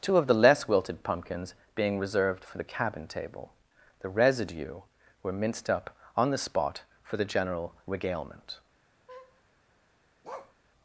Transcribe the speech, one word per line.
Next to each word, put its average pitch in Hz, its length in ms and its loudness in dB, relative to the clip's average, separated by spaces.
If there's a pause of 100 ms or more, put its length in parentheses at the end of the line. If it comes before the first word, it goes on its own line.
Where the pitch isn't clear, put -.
Two 190 160 2
of 156 80 4
the 127 80 4
less 120 340 8
wilted 92 360 0
pumpkins 90 500 -4 (220)
being 101 240 0
reserved 98 440 0
for - 140 -14
the 92 60 -6
cabin 90 440 -6
table, - 460 -10 (480)
the 98 80 -8
residue 95 720 0 (400)
were 95 100 -4
minced 107 380 -4
up - 260 -4 (220)
on 127 140 2
the 135 80 -2
spot - 420 -4 (220)
for - 140 -8
the 101 80 0
general 90 500 -4 (100)
regalement. 90 760 -8 (2250)